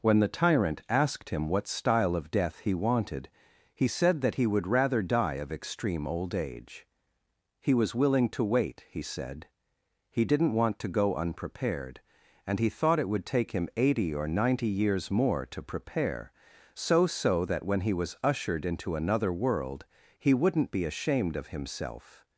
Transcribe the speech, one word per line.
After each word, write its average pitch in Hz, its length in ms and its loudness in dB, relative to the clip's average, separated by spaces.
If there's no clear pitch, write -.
When 107 180 6
the 104 80 6
tyrant 113 600 2
asked 131 400 0
him 78 180 0
what 95 200 0
style 110 480 2
of 80 160 -4
death 90 300 0
he 101 120 0
wanted, 95 560 -2
he 131 120 2
said 170 340 2
that 123 140 0
he 127 140 0
would 101 200 2
rather 123 360 2
die 95 320 0
of 69 160 -6
extreme 78 560 -4
old 87 300 -4
age. 65 500 -8
He 135 140 2
was 113 220 2
willing 135 340 4
to - 140 -2
wait, 104 440 0
he 76 140 -6
said. 71 460 -8
He 117 160 0
didn't 143 280 2
want 110 260 0
to 107 100 -6
go 101 280 0
unprepared, 80 840 -6
and 98 140 -2
he 113 80 2
thought 156 320 0
it 107 80 -2
would 101 180 -2
take 123 240 -2
him 87 260 -2
eighty 117 380 0
or 76 140 -2
ninety 117 400 0
years 98 420 0
more 98 360 0
to - 160 -12
prepare, 78 720 -6
so 170 340 4
so 92 360 0
that 87 220 -4
when 98 140 0
he 101 120 0
was 87 300 -2
ushered 92 420 -2
into 87 300 -4
another 95 380 0
world 85 520 -2
he - 160 2
wouldn't 143 380 2
be 92 140 -2
ashamed 95 500 -2
of 73 140 -6
himself. 69 760 -10